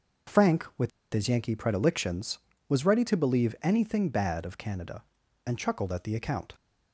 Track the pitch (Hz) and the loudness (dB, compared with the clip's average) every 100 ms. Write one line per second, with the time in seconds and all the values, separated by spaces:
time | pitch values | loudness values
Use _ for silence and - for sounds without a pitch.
0 | _ _ - - 202 156 - - 120 _ | _ _ 2 6 6 4 -2 -4 -4 _
1 | _ 110 104 120 113 110 117 98 143 - | _ -2 0 0 0 -2 0 2 0 0
2 | 95 87 - - _ _ _ 139 165 220 | -4 -4 -8 -12 _ _ _ 2 4 2
3 | 233 190 139 123 117 - 160 220 220 214 | 2 0 2 2 0 0 0 0 0 -2
4 | 185 107 95 80 90 - - 95 85 - | 0 0 -2 -2 -8 -10 -8 -6 -8 -14
5 | _ _ _ _ - 120 - 226 92 90 | _ _ _ _ -6 -4 -4 -4 -4 -4
6 | - 110 - 107 - - _ _ _ | -4 -6 -4 -6 -8 -20 _ _ _